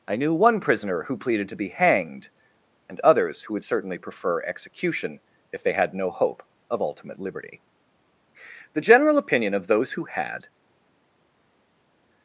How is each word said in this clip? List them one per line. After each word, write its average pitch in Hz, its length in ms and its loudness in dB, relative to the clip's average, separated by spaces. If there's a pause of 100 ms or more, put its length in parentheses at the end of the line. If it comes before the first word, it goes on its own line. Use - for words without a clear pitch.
I 101 80 -2
knew 147 180 -2
one 208 260 4
prisoner 101 440 0
who 127 140 -6
pleaded 104 320 -2
to - 60 -12
be 95 140 -6
hanged, 92 600 0 (600)
and 104 120 -14
others 107 420 4
who - 120 -8
would 101 120 -4
certainly 98 340 -4
prefer 90 440 -4
execution - 800 -8 (320)
if - 120 -12
they 95 80 2
had 87 220 0
no 95 160 -2
hope - 340 -2 (260)
of 107 120 -2
ultimate - 380 -8
liberty. - 420 -12 (1120)
The 151 80 -2
general 285 360 8
opinion 117 360 2
of 95 140 -2
those 113 240 4
who - 140 -8
had 60 420 -8 (1800)